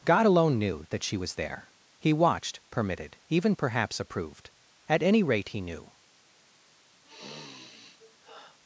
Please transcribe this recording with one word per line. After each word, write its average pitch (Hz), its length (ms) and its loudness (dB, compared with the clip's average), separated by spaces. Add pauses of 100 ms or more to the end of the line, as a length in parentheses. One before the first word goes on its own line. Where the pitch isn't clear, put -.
God 208 220 4
alone 165 340 4
knew 85 320 -2
that 107 140 -6
she 107 140 -4
was 90 180 -6
there. 76 380 -8 (280)
He 156 140 2
watched, 151 460 0 (100)
permitted, 92 480 -4 (120)
even 175 260 2
perhaps 117 420 -2
approved. - 520 -8 (400)
At 156 120 2
any 208 200 4
rate 117 280 2
He 104 120 -6
knew. 85 300 -12 (2750)